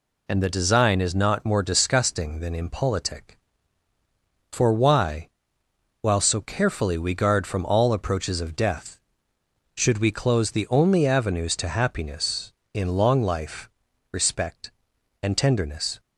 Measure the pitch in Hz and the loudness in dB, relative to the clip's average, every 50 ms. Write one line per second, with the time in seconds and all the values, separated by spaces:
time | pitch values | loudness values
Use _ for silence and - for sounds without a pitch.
0 | _ _ _ _ _ - 101 98 95 92 87 98 90 92 110 120 123 110 98 92 | _ _ _ _ _ -2 0 0 0 0 0 -2 0 2 4 4 4 4 4 2
1 | 92 90 85 95 101 104 104 - - 110 104 104 92 92 90 - - - - 131 | 0 0 2 2 2 2 2 0 0 0 0 0 0 0 0 0 0 2 2 0
2 | 120 - - - 82 76 78 78 85 85 85 82 85 80 - - 135 135 110 87 | 0 0 -4 -4 -6 -6 -6 -6 -6 -4 -4 -4 -6 -6 -4 -2 -2 0 0 -2
3 | - - - - - - - _ _ _ _ _ _ _ _ _ _ _ _ _ | -4 -6 -10 -10 -18 -20 -20 _ _ _ _ _ _ _ _ _ _ _ _ _
4 | _ _ _ _ _ _ _ _ _ _ - - 127 113 110 110 123 143 151 135 | _ _ _ _ _ _ _ _ _ _ -2 0 2 2 4 4 4 4 4 4
5 | 95 80 76 78 80 _ _ _ _ _ _ _ _ _ _ _ _ _ _ _ | 2 -2 -4 -8 -12 _ _ _ _ _ _ _ _ _ _ _ _ _ _ _
6 | - 110 101 101 - - - 107 - - - - 202 196 - - 120 95 85 82 | 0 0 0 2 2 0 -2 -2 -6 -8 -2 0 0 0 0 0 -2 -2 -2 -2
7 | 82 90 92 - 107 101 104 101 90 - - 95 85 - 101 110 120 123 113 98 | -2 -4 -2 0 2 2 2 2 0 -2 -4 -4 0 2 2 4 4 4 2 -2
8 | - - 98 92 - - 92 85 82 82 80 - 110 104 82 76 - - - _ | -2 -2 -4 -2 -2 -4 -4 -4 -6 -8 -2 -2 -2 -2 -2 -4 -10 -18 -20 _
9 | _ _ _ _ _ _ _ _ _ _ _ _ _ _ _ - - - 117 104 | _ _ _ _ _ _ _ _ _ _ _ _ _ _ _ -2 0 0 2 2
10 | 110 110 - - - 131 120 117 110 - - 110 98 - 123 139 160 190 196 180 | 2 0 0 0 0 2 2 2 2 0 -2 -4 -2 2 2 4 4 4 4 4
11 | 151 135 131 135 117 107 90 85 85 82 - - - 87 78 110 123 123 - - | 4 2 2 0 0 0 -2 -2 -2 -4 -4 -4 -4 -4 -2 -2 -2 -2 -2 -6
12 | 80 73 69 71 - - - - - - _ _ _ _ - 107 95 90 90 95 | -8 -8 -6 -6 -6 -4 -4 -6 -10 -12 _ _ _ _ -6 -4 -2 0 2 2
13 | 104 120 135 135 113 95 85 80 78 - - - - _ _ _ _ _ _ _ | 4 4 4 2 2 0 -2 -2 -6 -10 -12 -16 -18 _ _ _ _ _ _ _
14 | _ _ - 90 - - - - 87 82 - _ - - _ _ _ _ _ _ | _ _ -6 -2 -2 -2 -2 -2 -6 -6 -6 _ -20 -20 _ _ _ _ _ _
15 | _ _ _ _ - 101 98 - - 139 131 104 82 73 73 78 - - - - | _ _ _ _ -4 -2 0 2 2 2 2 2 -2 -4 -6 -8 -8 -8 -8 -10
16 | _ _ _ | _ _ _